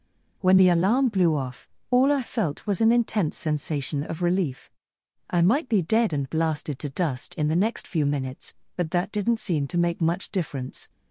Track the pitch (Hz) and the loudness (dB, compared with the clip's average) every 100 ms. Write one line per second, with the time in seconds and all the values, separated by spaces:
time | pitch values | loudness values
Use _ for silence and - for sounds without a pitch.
0 | _ _ _ _ 185 185 185 170 190 254 | _ _ _ _ 4 6 6 4 2 2
1 | 269 190 175 151 127 - - - _ 247 | 0 2 2 2 -4 -8 -20 -20 _ 2
2 | 269 285 233 - 165 - - 190 226 240 | 2 0 -2 -2 -2 -2 -4 0 2 2
3 | 226 220 160 - 156 151 - 147 139 143 | 2 0 0 -2 -2 -2 0 -2 0 -2
4 | - 165 175 185 156 131 - _ _ _ | -4 -2 0 0 -2 -4 -18 _ _ _
5 | _ _ - 175 170 277 - 208 165 220 | _ _ -2 2 4 2 0 -2 2 0
6 | 226 147 135 160 160 151 - 139 143 - | 2 -2 -2 -2 0 -2 -4 -6 -6 -2
7 | 165 127 - - 151 165 214 - - 165 | -2 -2 -8 -2 0 2 0 -4 -4 0
8 | 143 143 131 - - - - - 160 175 | 0 0 -4 -6 -10 -12 -14 -6 -2 -2
9 | 190 208 196 226 - 156 143 175 170 170 | -2 -2 -2 -2 0 -2 0 0 0 2
10 | 160 175 - 196 160 - 127 - - _ | 0 0 -4 -4 -4 -6 -6 -8 -12 _
11 | _ | _